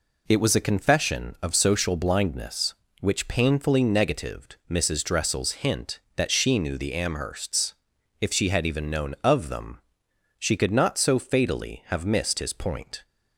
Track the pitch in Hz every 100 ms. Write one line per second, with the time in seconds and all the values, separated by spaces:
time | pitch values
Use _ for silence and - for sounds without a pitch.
0 | _ _ _ 107 110 110 - 98 - 151
1 | - 62 60 - 87 - 98 104 - 87
2 | 87 95 95 64 - - - - _ _
3 | 95 - - - 127 139 147 131 123 104
4 | 104 76 62 50 - - _ 85 - 76
5 | - 85 - 69 64 - 143 71 - -
6 | _ - 87 - 131 123 73 67 69 73
7 | 87 76 67 - - - - _ _ _
8 | _ _ 107 - 98 92 82 76 76 76
9 | 71 69 120 143 76 60 55 - _ _
10 | _ _ _ _ - 110 98 113 185 -
11 | - 131 - 131 120 65 55 55 - 85
12 | 90 107 - - 64 - 98 71 - -
13 | _ _ _